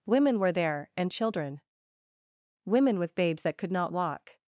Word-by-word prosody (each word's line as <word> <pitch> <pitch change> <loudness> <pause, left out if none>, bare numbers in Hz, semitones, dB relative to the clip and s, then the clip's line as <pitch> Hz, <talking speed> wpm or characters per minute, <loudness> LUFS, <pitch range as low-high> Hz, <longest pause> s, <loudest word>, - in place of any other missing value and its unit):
Women 255 +1 +4
were 185 -2 +3
there, 155 -5 -1
and 180 0 -1
children 170 -11 -2 1.0
women 235 0 +4
with 170 -1 -4
babes 170 -4 0
that 160 -3 -2
could 195 -2 -6
not 175 -2 -1
walk. 180 - -4
180 Hz, 160 wpm, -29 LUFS, 170-225 Hz, 1.0 s, Women